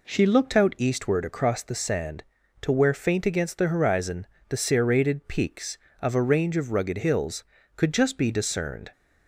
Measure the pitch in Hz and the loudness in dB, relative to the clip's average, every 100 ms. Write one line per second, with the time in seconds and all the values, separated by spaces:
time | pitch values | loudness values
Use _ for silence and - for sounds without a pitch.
0 | - - 196 240 262 220 196 - 127 127 | -4 2 4 4 4 2 2 2 -2 -2
1 | - 92 85 - 127 117 - - - 95 | 0 -2 -2 0 0 0 -8 -8 -2 -4
2 | 78 76 - _ _ _ - 131 139 143 | -4 -10 -16 _ _ _ -2 4 2 2
3 | - 180 196 175 170 - 175 170 139 92 | -2 0 0 -2 -4 -2 0 2 2 2
4 | 90 87 95 _ _ 135 - 127 120 123 | -2 -8 -10 _ _ -6 0 2 4 2
5 | 139 143 - - 95 - - - _ _ | 2 -2 -4 -4 -4 -6 -14 -14 _ _
6 | 127 123 123 151 170 165 131 107 95 90 | -2 0 2 2 2 -2 -2 -2 0 -2
7 | 165 117 76 - _ _ _ - 160 180 | 0 0 -2 -8 _ _ _ -2 0 2
8 | 254 - 123 110 - 98 78 58 - _ | 0 0 -2 0 -4 -4 -6 -8 -16 _
9 | _ _ | _ _